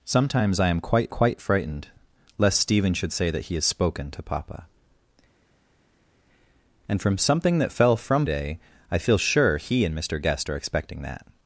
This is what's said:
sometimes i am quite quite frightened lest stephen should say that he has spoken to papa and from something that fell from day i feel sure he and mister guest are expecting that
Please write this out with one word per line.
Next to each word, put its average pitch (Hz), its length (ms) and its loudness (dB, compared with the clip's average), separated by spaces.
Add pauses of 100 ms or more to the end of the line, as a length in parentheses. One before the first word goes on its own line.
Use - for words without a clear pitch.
sometimes 117 540 2
i 92 100 4
am 85 120 0
quite - 320 0
quite - 320 0
frightened 78 480 -2 (520)
lest 101 200 4
stephen 98 340 2
should 85 180 -4
say 85 200 0
that 78 140 -4
he 85 100 -4
has 80 100 -2
spoken 73 460 -2
to - 100 -10
papa - 460 -8 (2250)
and 101 120 0
from 98 160 2
something 170 420 2
that - 120 -2
fell 120 240 4
from 139 320 0
day 73 360 -2 (300)
i 87 80 -2
feel 107 200 4
sure 101 400 2
he 123 260 0
and 82 100 0
mister 78 260 -6
guest 76 300 -2
are 73 60 -2
expecting 73 460 -6
that - 240 -12 (200)